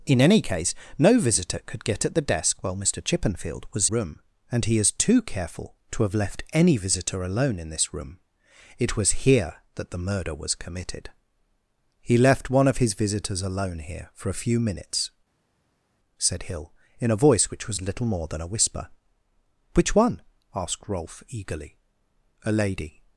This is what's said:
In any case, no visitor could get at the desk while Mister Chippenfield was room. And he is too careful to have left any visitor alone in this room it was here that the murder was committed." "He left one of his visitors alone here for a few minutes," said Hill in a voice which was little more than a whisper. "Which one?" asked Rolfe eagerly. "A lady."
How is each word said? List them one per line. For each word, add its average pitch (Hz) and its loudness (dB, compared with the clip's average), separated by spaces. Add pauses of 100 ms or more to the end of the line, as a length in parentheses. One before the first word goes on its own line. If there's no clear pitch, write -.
In 131 4
any 175 6
case, - -2 (240)
no 220 6
visitor 113 0
could - -12
get - -2
at - -2
the 151 0
desk - 0
while 92 -2
Mister 98 -2
Chippenfield - -2
was - 0
room. 113 -2 (300)
And 117 0
he 107 2
is 101 2
too 233 4
careful - -8 (160)
to - -2
have 101 0
left 104 -2
any 165 6
visitor 92 -4
alone 101 -2
in 80 -10
this - -4
room 76 -12 (600)
it 120 -2
was - 2
here 113 2 (120)
that - -10
the 90 -6
murder 90 -4
was 78 -6
committed." 87 -10 (920)
"He - 2
left 131 4
one 135 4
of 131 2
his 117 2
visitors 101 -2
alone 92 -4
here 80 -12
for - -8
a - -6
few 117 2
minutes," - -4 (1080)
said - -2
Hill 78 -10 (240)
in 117 0
a 107 2
voice 131 6
which - -12
was 95 -6
little 95 -4
more 87 -2
than 78 -8
a 87 -8
whisper. - -4 (840)
"Which - 2
one?" 208 2 (320)
asked - -8
Rolfe 87 -8
eagerly. 82 -10 (680)
"A 110 0
lady." 98 -2 (160)